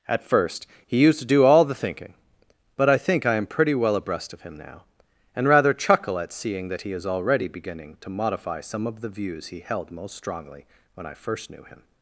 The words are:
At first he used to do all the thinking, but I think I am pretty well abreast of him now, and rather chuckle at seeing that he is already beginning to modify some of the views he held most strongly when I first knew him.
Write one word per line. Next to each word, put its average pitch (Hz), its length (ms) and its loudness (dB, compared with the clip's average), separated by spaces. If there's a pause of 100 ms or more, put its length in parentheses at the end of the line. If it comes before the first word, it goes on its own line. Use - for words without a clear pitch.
At 117 160 -2
first - 440 0 (180)
he 120 120 -2
used 151 220 6
to 135 60 -8
do 139 180 6
all 147 220 8
the 139 100 -4
thinking, - 380 -8 (640)
but 139 120 4
I 139 80 6
think 170 280 0
I 117 100 2
am 107 100 0
pretty 151 300 0
well 117 200 2
abreast 87 380 -6
of 82 80 -18
him 80 160 -14
now, 73 260 -16 (520)
and 127 120 0
rather 143 260 6
chuckle - 440 0
at 87 160 -6
seeing 95 360 -6
that 90 120 -6
he 104 100 -6
is 90 140 -6
already 95 420 0
beginning 80 540 -12
to - 80 -12
modify 95 520 -4
some 107 260 -6
of 110 140 -8
the 113 80 -8
views 95 380 -8
he 87 120 -12
held 90 320 -8
most 87 240 -12
strongly 71 500 -10 (300)
when 90 100 -12
I 73 80 -12
first - 380 -8
knew 71 140 -18
him. - 180 -20 (200)